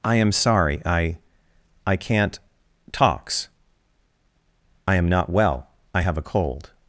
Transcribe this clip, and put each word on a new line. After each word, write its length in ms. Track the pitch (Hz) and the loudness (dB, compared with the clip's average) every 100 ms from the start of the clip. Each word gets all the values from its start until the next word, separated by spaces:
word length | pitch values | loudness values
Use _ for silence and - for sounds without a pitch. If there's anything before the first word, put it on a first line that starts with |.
I 120 | 117 | 2
am 160 | 117 107 | 2 2
sorry, 500 | 95 120 107 80 73 | 2 2 2 2 0
I... 320 | - 85 82 80 _ _ _ _ _ _ | -2 0 0 -6 _ _ _ _ _ _
I 120 | - 95 | -4 -4
can't 420 | - 110 104 - _ _ _ _ - | 0 0 0 -4 _ _ _ _ -16
talks. 580 | - 127 62 - - - _ _ _ _ _ _ _ _ _ _ _ _ _ - | 0 0 0 -8 -10 -10 _ _ _ _ _ _ _ _ _ _ _ _ _ 0
I 80 | |
am 140 | 95 85 | 0 2
not 200 | 90 - | 2 2
well. 380 | 92 104 65 - _ _ | 2 2 0 -10 _ _
I 60 | 92 | -2
have 180 | 90 80 | -2 -4
a 40 | |
cold." 480 | - 104 78 65 - _ | -2 -2 -2 -6 -14 _